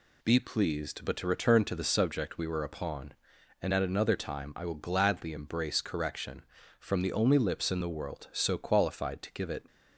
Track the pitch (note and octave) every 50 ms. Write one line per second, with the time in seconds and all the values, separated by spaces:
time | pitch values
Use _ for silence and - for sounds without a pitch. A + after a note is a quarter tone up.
0 | _ _ _ _ _ A2 A#2 B2+ - - - A2 G#2 E2 D2+ D2+ D2+ D2+ - -
1 | - - - - - F2+ F2 - - B2 A#2 A2+ G#2 - - D#2+ - - - A2
2 | F#2+ E2 - D#2 D2+ - - - E2 E2 D#2+ D#2 D2+ D2 - - F#2 E2 D2+ C#2+
3 | C#2 D2 - _ _ _ _ _ _ _ _ _ - F#2+ F#2+ F#2+ F#2+ F2+ F#2 G2
4 | G#2+ G#2+ G2+ - - - D2 C#2+ C#2+ D2 C#2+ - E2+ E2+ D#2+ D2+ - E2+ F#2 F#2
5 | G2 G2+ G2 - - D#2+ D#2 D2 D2 - - E2 D#2+ D2+ - - - - - E2+
6 | E2 D2+ - - - - C2+ C2+ - _ _ - - - - _ - - G2 F2+
7 | F2+ F#2 - G#2+ A2 B2+ C#3+ C#3+ A#2 F#2+ E2 - - - F#2 F2+ F2 F2 E2 D#2
8 | D2 C#2+ - - - - - - - - F#2 E2+ - - G#2+ G#2 F2+ D#2+ - -
9 | - C#2 C#2 - - - _ - F#2+ E2 D#2+ - _ - _ _ _ _ _